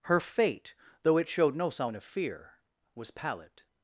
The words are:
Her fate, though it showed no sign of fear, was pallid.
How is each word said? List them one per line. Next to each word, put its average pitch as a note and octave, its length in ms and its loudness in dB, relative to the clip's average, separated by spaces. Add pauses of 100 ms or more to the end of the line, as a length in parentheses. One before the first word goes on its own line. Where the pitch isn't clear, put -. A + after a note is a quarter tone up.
Her F3 160 4
fate, E3 560 0 (280)
though D#3+ 160 4
it E3 100 0
showed D3+ 280 2
no E3+ 140 -2
sign A#2+ 260 -4
of G2+ 80 -12
fear, B2+ 500 -8 (420)
was A#3 140 -12
pallid. G2 540 -10 (200)